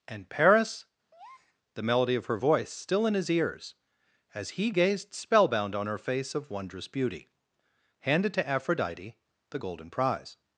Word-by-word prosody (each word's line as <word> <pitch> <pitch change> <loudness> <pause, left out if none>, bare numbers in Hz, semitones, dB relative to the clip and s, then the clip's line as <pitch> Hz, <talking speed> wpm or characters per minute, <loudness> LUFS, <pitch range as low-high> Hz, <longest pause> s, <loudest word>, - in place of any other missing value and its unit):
And 105 -6 -12
Paris, 220 +8 +5 0.9
the 110 - -8
melody 125 +2 +3
of 115 - -3
her - - -2
voice - - +2
still 200 +5 -1
in 220 - +2
his 185 -3 -1
ears, 170 -1 -1 0.6
as 100 -2 -7
he 210 +5 -1
gazed 200 0 +1
spellbound 115 - +3
on 100 0 -3
her 105 0 -4
face 130 +4 -4
of 145 -1 -5
wondrous 95 -2 -9
beauty, 130 -3 -4 0.7
handed 175 +10 +1
to 185 -6 0
Aphrodite 120 - -3 0.3
the - - -6
golden 85 -3 -8
prize. 130 +4 -2
130 Hz, 155 wpm, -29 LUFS, -, 0.9 s, Paris